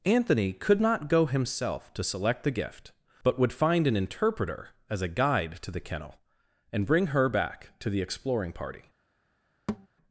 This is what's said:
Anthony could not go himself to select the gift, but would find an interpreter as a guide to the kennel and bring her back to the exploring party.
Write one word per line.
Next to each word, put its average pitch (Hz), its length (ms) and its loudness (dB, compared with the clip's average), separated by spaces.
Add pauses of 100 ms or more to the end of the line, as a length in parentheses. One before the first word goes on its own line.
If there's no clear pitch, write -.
Anthony 170 460 2
could 202 300 2
not 220 280 0
go 165 180 4
himself 120 640 -4
to 95 100 -4
select 104 400 -2
the 147 80 0
gift, 101 400 -6 (320)
but 127 140 2
would 127 160 4
find 165 320 2
an 127 100 4
interpreter 98 760 -2 (200)
as 98 120 -2
a 92 60 0
guide 87 540 0
to - 80 -10
the 87 100 -6
kennel 76 360 -8 (560)
and 101 160 -2
bring 170 200 4
her 135 220 2
back - 520 -4
to 113 100 -4
the 101 100 0
exploring 95 540 -4
party. 67 300 -10 (1300)